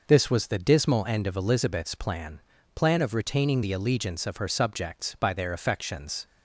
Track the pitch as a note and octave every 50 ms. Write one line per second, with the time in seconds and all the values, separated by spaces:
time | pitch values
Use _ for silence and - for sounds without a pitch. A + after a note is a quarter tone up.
0 | _ - D3+ C3+ - - C3 A2 - - A2 G2 F2+ - D3 D#3 - - C3 A2
1 | F#2+ A2+ A2 G#2+ G2+ G2 F#2 F#2+ F#2 G#2 B2+ A#2 - B2 F2 E2+ E2 - - _
2 | - G#2+ F2 E2 D#2+ D#2 D#2 D2 _ _ _ _ _ _ _ - D#3+ D#3+ E3+ E3+
3 | D#3 G#2+ A2 A2+ G#2 - - C#3 C#3 C#3+ C#3 B2+ A2 F#2+ F#2+ F#2 G2 A#2+ B2+ A#2
4 | - G2+ E2+ D#2+ - G#2 F#2 - G#2 F#2 - - B2 A2 G#2 - F2+ E2 - _
5 | - - - - A#2 G2+ F#2 F2+ F2+ F2 F2 E2+ - - G#2 - - - - C#2+
6 | D2+ - - - - _ _ _